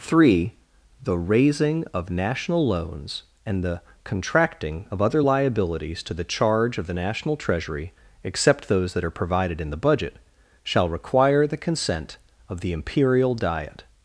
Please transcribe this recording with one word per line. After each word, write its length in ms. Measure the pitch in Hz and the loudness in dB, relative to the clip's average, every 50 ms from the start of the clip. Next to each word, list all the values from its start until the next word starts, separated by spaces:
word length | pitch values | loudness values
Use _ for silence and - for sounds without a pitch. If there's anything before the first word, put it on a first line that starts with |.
Three, 540 | - - 160 165 165 135 95 85 117 117 - _ _ _ _ _ _ _ _ _ - | -2 4 6 6 8 8 6 4 2 -2 -6 _ _ _ _ _ _ _ _ _ -4
The 140 | 110 92 | -2 -2
raising 680 | 87 85 90 104 120 135 147 143 - 156 151 156 165 165 - - | -2 0 2 4 4 4 4 2 2 0 0 0 -4 -6 -4 -6
of 160 | 92 85 95 | -6 -4 -2
national 580 | 90 87 92 107 127 - - - 170 170 156 | -2 -2 -2 -2 -4 -4 -4 -2 0 0 2
loans 560 | 117 95 85 82 80 78 78 71 - - - - _ _ _ _ | 2 0 -2 -4 -6 -10 -12 -10 -10 -12 -12 -14 _ _ _ _
and 180 | - 98 92 87 | -4 -4 -2 -2
the 180 | 90 87 85 _ - - _ _ | -2 -4 -6 _ -20 -20 _ _
contracting 840 | - 110 95 - - - 160 165 160 - - - 76 78 82 107 - | -6 -6 -4 -4 0 2 2 2 2 -2 -8 -8 -6 -6 -8 -8 -8
of 100 | 101 90 | -2 0
other 220 | 101 110 156 156 | 0 2 2 2
liabilities 840 | 143 135 135 135 139 135 113 107 95 85 82 78 78 80 80 - - | 2 2 2 2 0 0 0 0 -2 -2 -2 -4 -6 -8 -8 -10 -8
to 80 | - | -8
the 100 | 85 80 | -8 -8
charge 560 | 85 - - - 123 110 110 110 117 120 120 - | -6 -6 0 2 2 2 4 2 0 0 -2 -6
of 80 | 90 | -6
the 60 | 87 | -4
National 420 | 87 87 87 98 110 - - 156 151 | -4 -4 -2 -4 -4 -4 -4 -4 -4
Treasury, 580 | 147 - - 90 82 - - 76 71 80 95 _ _ - - - - | -2 -2 -2 -2 -2 -2 -6 -8 -8 -8 -10 _ _ -20 -20 -20 -12
except 460 | - 98 - - - 147 139 - - - | -12 -8 -6 2 4 4 2 2 2 2
those 240 | 104 95 92 90 | 2 2 2 0
that 120 | - 90 85 | -2 -2 -4
are 140 | 85 - - | -4 -4 -4
provided 400 | 90 85 90 90 92 87 85 80 | -2 0 2 0 0 0 -2 -4
in 120 | 80 76 | -6 -6
the 60 | 73 | -6
Budget, 400 | 82 - 143 156 117 82 - - - _ _ _ _ _ _ _ _ | 0 2 2 2 2 0 -8 -8 -14 _ _ _ _ _ _ _ _
shall 280 | _ - - 110 90 85 | _ 0 2 2 2 2
require 560 | 82 85 - - - 127 131 139 143 143 147 | -2 -6 -4 0 4 4 6 6 6 4 2
the 100 | 147 151 | 2 -2
consent 640 | - - 175 165 - - - 90 80 71 - - - _ _ _ _ - | -4 -2 -4 -2 -2 -2 -2 -2 -4 -4 -10 -14 -20 _ _ _ _ -12
of 140 | - 95 87 | -10 -8 -6
the 140 | - 92 85 | -4 -4 -4
Imperial 600 | 80 - - - 151 139 131 127 127 131 127 123 | -4 -4 -2 2 2 4 4 4 4 4 2 0
Diet. 520 | 113 110 87 82 78 76 - - - - _ _ _ | 0 -2 -2 -2 -2 -6 -8 -14 -18 -20 _ _ _